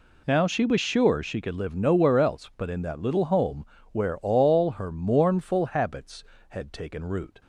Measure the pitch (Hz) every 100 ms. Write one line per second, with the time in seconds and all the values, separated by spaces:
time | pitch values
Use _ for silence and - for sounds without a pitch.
0 | _ _ - 143 175 - 233 254 - 233
1 | 233 76 - 113 98 87 95 85 120 180
2 | 156 127 147 - - - 90 87 87 76
3 | 107 202 156 185 92 71 - - - 107
4 | 101 82 101 117 139 165 175 107 92 82
5 | 90 127 170 185 - 185 160 156 107 -
6 | - - - - _ 95 73 - 80 80
7 | 87 95 - _